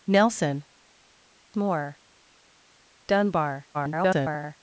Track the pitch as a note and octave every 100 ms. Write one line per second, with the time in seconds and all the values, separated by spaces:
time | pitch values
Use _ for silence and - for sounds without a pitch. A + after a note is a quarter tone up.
0 | - G3 A3+ - D3+ C#3+ - _ _ _
1 | _ _ _ _ _ G#3 G3+ E3 D3 D3
2 | _ _ _ _ _ _ _ _ _ _
3 | - G3+ G#3 F3 D3 C#3 - D3 C#3+ D#3
4 | F#3 F3 D3 D3+ D3 -